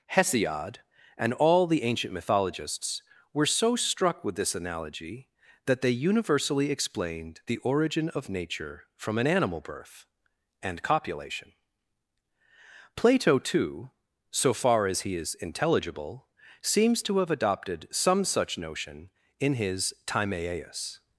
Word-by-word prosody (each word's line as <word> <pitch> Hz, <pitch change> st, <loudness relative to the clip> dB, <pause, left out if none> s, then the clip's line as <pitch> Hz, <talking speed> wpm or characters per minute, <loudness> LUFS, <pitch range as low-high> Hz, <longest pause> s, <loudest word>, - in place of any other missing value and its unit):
HESIOD, 125 Hz, -, +2 dB, 0.4 s
and 115 Hz, +1 st, 0 dB
all 170 Hz, +6 st, +6 dB
the 160 Hz, -5 st, +2 dB
ancient 115 Hz, -4 st, -1 dB
mythologists, 90 Hz, 0 st, -1 dB, 0.3 s
were 150 Hz, +1 st, +3 dB
so 230 Hz, +10 st, +4 dB
struck 180 Hz, -8 st, +1 dB
with 100 Hz, -, -4 dB
this -, -, 0 dB
analogy, 85 Hz, -, -8 dB, 0.4 s
that 130 Hz, -1 st, +2 dB
they 125 Hz, +4 st, +1 dB
universally 145 Hz, -9 st, +2 dB
explained 80 Hz, -, -4 dB
the 120 Hz, -1 st, -3 dB
origin 155 Hz, +5 st, 0 dB
of 150 Hz, -8 st, -7 dB
nature 90 Hz, -3 st, -7 dB
from 110 Hz, +1 st, -3 dB
an 120 Hz, -, +2 dB
animal 185 Hz, +5 st, +2 dB
birth, -, -, -15 dB, 0.5 s
and -, -, -6 dB
copulation. -, -, -2 dB, 1.4 s
PLATO 235 Hz, -, +6 dB
too, -, -, -2 dB, 0.4 s
so -, -, +3 dB
far 115 Hz, -5 st, +3 dB
as 95 Hz, -2 st, 0 dB
he 95 Hz, -3 st, -5 dB
is 80 Hz, -2 st, -3 dB
intelligible, 115 Hz, -, -2 dB, 0.3 s
seems 225 Hz, +2 st, +4 dB
to 205 Hz, -3 st, 0 dB
have 185 Hz, -2 st, +1 dB
adopted 155 Hz, -, -1 dB
some 185 Hz, +2 st, +4 dB
such 185 Hz, -, 0 dB
notion 80 Hz, 0 st, -9 dB, 0.3 s
in 140 Hz, +1 st, +1 dB
his 95 Hz, -5 st, -1 dB
TIMAEUS. 90 Hz, -6 st, -4 dB
130 Hz, 125 wpm, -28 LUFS, -, 1.4 s, all